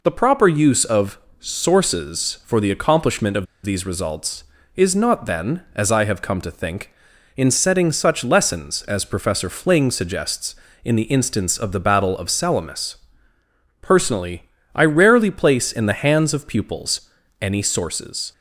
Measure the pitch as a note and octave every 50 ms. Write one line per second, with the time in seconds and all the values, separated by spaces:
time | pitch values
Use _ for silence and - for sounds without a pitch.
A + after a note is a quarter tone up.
0 | _ F3 - - A3+ B3+ C#4 C4+ A3 F#3 D#3 D3 D3+ C#3+ B2 - - - A2+ G#2
1 | G2+ G2 - - _ _ - _ - - - - - E3+ F3+ G3 - - - F2
2 | D2 D2 E2 - - - - - _ - A#2 A2+ G#2 G2 G2 - - - D#3 E3
3 | - B2+ - - A2+ G2+ G2 G#2 F#2 _ _ _ - G#2 G2 F2+ F2+ F#2+ F2 E2
4 | F#2 D#2+ D#2 D#2 - - - - - _ _ _ _ _ _ - F#3 F#3+ F#3 G3
5 | A3+ A#3+ - - - - F2 D#2+ E2+ A2 D#3+ F3+ - - - - G#2 G2 A2+ G#2+
6 | G#2+ G#2+ G2 F#2 - - G2 F#2 - F2 - - F#2 E2+ E2 F2 - _ _ _
7 | _ _ _ _ _ _ _ - C3 C3 B2+ - - F#3 F#3 F#3 F3 E3 D3 -
8 | - E3+ D3+ - - A#2+ D#3 G3 - - - E2+ C#2+ C#2+ - - - - G2+ G2
9 | - - - G2 - A2 G2 - - F2 - - - F#3 F#3 D#3 C#3 B2+ - -
10 | G2 F2 F#2+ D#2+ D2 - - - - - - - _ _ _ _ - A#2+ A#2 A2
11 | A2 - C#3 C3+ B2 - - A2 F#2 F2 - - A#2 G2 F2+ G2 E2+ G#2 G2+ G2
12 | F#2+ F#2 F#2+ - F2 - - - E3+ F3+ D#3+ G#2 E2 C#2+ - - - - - -
13 | - _ _ _ _ _ _ _ _ _ _ _ _ _ _ _ - - F#3 F3+
14 | - - A#2+ F#2+ F2+ F2 F2 E2+ - _ _ _ _ _ _ C#3+ D3+ D#3 D3 D#3
15 | F#3+ A3 A#3+ A#3+ A#3 G3 - - - D3+ C#3 A#2+ - - - A#2 A2 G#2 G2+ -
16 | - C#3+ D3+ D#3 D#3 D3 D3+ C#3+ - - - A2 F#2+ - - C#2+ - - - -
17 | - _ _ _ _ _ _ _ G#2 G2 G2 G2+ G2+ - - A2 F2+ D#2+ - -
18 | - - - - - - _ _